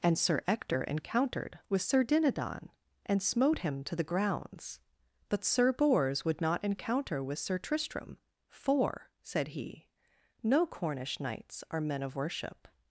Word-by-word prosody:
And 170 -1 +5
Sir - - +4
Ector 185 - +1
encountered 235 - -1
with 195 -2 +2
Sir 260 +7 +4
Dinadan 295 +1 +1 0.4
and 200 -1 +2
smote 260 +10 +4
him 140 -5 -3
to 160 - -5
the 165 - 0
grounds; 185 +6 -3 0.5
but 205 - -1
Sir 250 +1 +5
Bors 145 - +3
would 160 0 0
not 165 +3 +1
encounter 205 - -1
with 140 +2 -4
Sir 185 - -1
Tristram, 305 - -4 0.3
"For," 275 -2 0
said - - -2
he, - - -9 0.5
"no 275 +9 +5
Cornish 150 - -4
knights 130 -6 -6
are 160 - -1
men 145 -3 -2
of 135 -1 -6
worship." 140 +5 -5
185 Hz, 150 wpm, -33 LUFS, -, 0.5 s, And